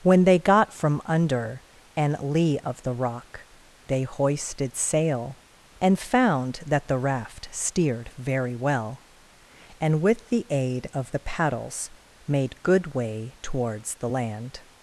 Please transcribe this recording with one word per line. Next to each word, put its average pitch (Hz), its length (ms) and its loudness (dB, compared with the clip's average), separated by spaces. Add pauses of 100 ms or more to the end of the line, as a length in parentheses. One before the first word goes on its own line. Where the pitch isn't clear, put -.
When 185 200 8
they 185 160 8
got 202 340 4
from 147 320 0
under 131 560 0 (340)
an 147 240 0
lee 147 440 0
of - 200 -6
the 127 100 -4
rock, 120 520 -6 (420)
they 131 160 0
hoisted 139 720 -2
sail 135 640 -2 (420)
and 185 200 4
found 156 680 2
that 147 220 0
the 135 100 0
raft 127 540 -4
steered 123 680 -2
very 127 380 -2
well, 123 480 -2 (760)
and 156 220 2
with 220 280 0
the 233 200 0
aid 127 440 -2
of 131 180 -4
the - 80 -4
paddles 123 720 -4 (360)
made 139 360 -2
good 180 300 2
way 113 480 -6
towards 113 540 -4
the 120 140 -4
land. 117 540 -6 (220)